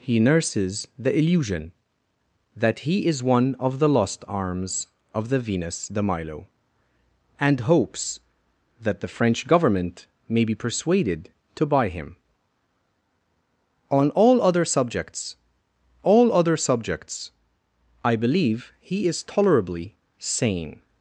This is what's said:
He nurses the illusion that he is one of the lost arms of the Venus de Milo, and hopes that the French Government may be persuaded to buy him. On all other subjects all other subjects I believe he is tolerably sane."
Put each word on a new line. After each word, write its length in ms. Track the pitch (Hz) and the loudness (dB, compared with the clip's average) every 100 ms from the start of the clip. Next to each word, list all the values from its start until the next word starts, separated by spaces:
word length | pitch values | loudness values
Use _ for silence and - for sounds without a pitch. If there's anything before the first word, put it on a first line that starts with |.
He 180 | - 113 | 0 2
nurses 680 | 117 160 - 110 92 107 - - | 4 4 0 -2 -2 -4 -12 -6
the 180 | 120 | -2
illusion 580 | - 156 175 110 85 85 _ _ _ _ _ _ _ _ - | 0 2 2 0 -4 -6 _ _ _ _ _ _ _ _ 0
that 220 | 113 110 | 0 0
he 260 | 135 185 | -2 0
is 160 | 170 139 | 0 -2
one 340 | 127 123 131 131 | 2 4 2 0
of 180 | 131 135 | -4 0
the 100 | 151 | 2
lost 380 | 135 95 - - | 2 0 -4 -8
arms 600 | 101 92 90 92 - - _ _ | -6 -4 -4 -6 -8 -10 _ _
of 160 | 110 113 | -8 -4
the 80 | 131 | -4
Venus 520 | 113 92 85 - - | -2 -4 -4 -10 -8
de 140 | 104 | -4
Milo, 460 | 101 85 80 76 - _ _ _ _ _ _ _ _ _ | -2 -4 -6 -12 -16 _ _ _ _ _ _ _ _ _
and 220 | 143 135 | 0 0
hopes 600 | 110 165 101 - - - _ _ _ _ _ _ | 2 2 2 -6 -12 -12 _ _ _ _ _ _
that 200 | 110 95 | -4 -4
the 80 | 104 | -8
French 360 | - 120 117 | 0 0 0
Government 600 | - 170 151 95 90 - _ _ - | 2 2 4 0 -4 -8 _ _ -4
may 160 | 117 | 0
be 100 | 113 | 0
persuaded 760 | 107 120 - 160 196 123 82 90 _ _ | -2 -6 -6 0 0 0 -4 -8 _ _
to 100 | - | -4
buy 240 | 151 143 110 | 0 2 0
him. 260 | 80 73 - _ _ _ _ _ _ _ _ _ _ _ _ _ _ _ _ _ | -6 -12 -16 _ _ _ _ _ _ _ _ _ _ _ _ _ _ _ _ _
On 200 | 139 143 | 2 2
all 300 | - 226 254 | 4 4 6
other 220 | 190 175 | 2 0
subjects 720 | 165 151 127 98 - - - - _ _ _ _ _ _ | 0 0 -2 -4 -8 -12 -14 -16 _ _ _ _ _ _
all 320 | 170 220 240 | 4 6 6
other 240 | 175 170 | 4 2
subjects 760 | 160 - 120 107 80 - - - _ _ _ _ _ _ _ | 0 0 -2 -2 -6 -8 -16 -16 _ _ _ _ _ _ _
I 100 | 120 | -2
believe 580 | 113 117 175 135 113 - _ | 0 0 2 0 -2 -8 _
he 280 | _ 190 180 | _ -4 -2
is 160 | - | -4
tolerably 720 | - - 202 139 92 85 87 _ _ _ | -4 0 4 4 2 -8 -10 _ _ _
sane." 640 | - - 120 90 78 - _ _ | -8 -2 -2 -2 -6 -14 _ _